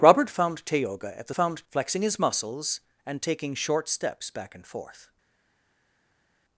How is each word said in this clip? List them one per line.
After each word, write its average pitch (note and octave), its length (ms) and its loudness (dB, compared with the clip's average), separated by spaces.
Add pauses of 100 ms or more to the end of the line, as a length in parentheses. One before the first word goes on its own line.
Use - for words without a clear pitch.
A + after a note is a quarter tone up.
Robert F#3 300 8
found E3+ 340 -2
Tayoga G2+ 500 -4
at - 120 -14
the - 80 -10
found, E3+ 360 -2
flexing D3 340 -2
his G#3 160 -2
muscles, C3+ 640 -2 (260)
and C#3 160 -6
taking D3+ 320 -4
short D3+ 360 -2
steps - 400 -4
back F#2+ 260 -12
and F2+ 100 -20
forth. - 460 -14 (1500)